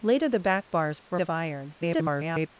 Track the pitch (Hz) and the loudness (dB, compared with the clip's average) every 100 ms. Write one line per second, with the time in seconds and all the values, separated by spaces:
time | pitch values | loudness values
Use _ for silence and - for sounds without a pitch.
0 | 214 269 311 233 190 190 - 170 156 151 | 4 4 4 2 2 0 0 -2 0 -4
1 | - 180 180 165 165 139 139 151 170 311 | -4 -4 -2 -2 -4 -6 -10 -4 0 0
2 | 160 143 156 160 160 | 0 0 -2 -2 -4